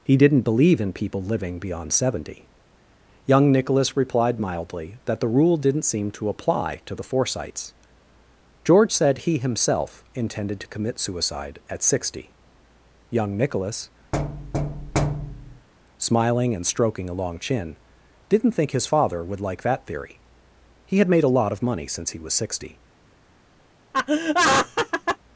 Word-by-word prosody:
He 135 - +5
didn't 145 -1 +7
believe 130 +9 +4
in 95 -4 -3
people 100 -1 -5
living 95 -3 -5
beyond 85 -5 -6
seventy, 130 - 0 0.8
Young 135 +1 +6
Nicholas 135 0 +2
replied 120 -3 +1
mildly 90 -1 -7
that 115 -2 -2
the 120 - 0
rule 155 +9 +4
didn't 140 +1 +1
seem 105 -2 0
to 105 0 -5
apply 100 - -2
to - - -8
the - - -9
Forsytes. - - -3 0.9
George 195 +8 +7
said 140 -5 +3
he 160 +5 0
himself 125 -7 0
intended 105 -4 -5
to - - -12
commit 110 +3 -6
suicide 70 -6 -2
at - - -6
sixty. - - +2 0.8
Young 105 -4 -2
Nicholas, 110 -5 -2 2.1
smiling 120 0 +2
and 85 -1 -7
stroking 110 -6 0
a - - -8
long 90 -2 -6
chin, 90 - -4 0.5
didn't 220 +4 +4
think 155 -7 -1
his 130 -3 +1
father 100 - +1
would 100 +3 -8
like 95 -3 -6
that - - -1
theory; - - -10 0.7
he 195 +1 +1
had 205 - +4
made 165 -3 +5
a 130 -1 +4
lot 105 -5 +1
of 105 +2 -5
money 115 - -3
since - - -3
he - - -13
was - - -2
sixty. - - -1
115 Hz, 140 wpm, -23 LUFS, 95-135 Hz, 2.1 s, didn't